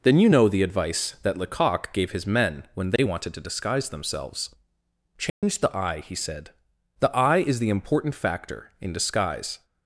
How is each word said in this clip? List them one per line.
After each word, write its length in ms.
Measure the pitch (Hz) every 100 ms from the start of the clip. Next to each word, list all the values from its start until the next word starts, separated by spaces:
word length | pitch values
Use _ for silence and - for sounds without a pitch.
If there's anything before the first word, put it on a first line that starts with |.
"Then 160 | 131 151
you 100 | 220
know 200 | 147 110
the 140 | 98
advice 540 | 95 92 82 - - -
that 140 | 101 87
Lecoq 540 | 90 - 160 85 -
gave 200 | 101 90
his 140 | 95 101
men 400 | 113 101 71 -
when 180 | - 92
they 120 | 117
wanted 320 | 127 87 110
to 80 | -
disguise 480 | 85 - 104 135 131
themselves. 680 | 80 - 76 67 - - _ _ _ _ _ _ -
'Change 420 | - - 202 -
the 160 | -
eye,' 260 | 98 92 80
he 140 | -
said. 360 | 92 - 76 76 _ _ _ _ _
'The 160 | -
eye 240 | 123 131 170
is 200 | 151 123
the 100 | 113
important 460 | 101 - 151 151
factor 560 | - 95 87 - - - _
in 140 | 95
disguise.' 680 | 85 - 110 92 73 - - _ _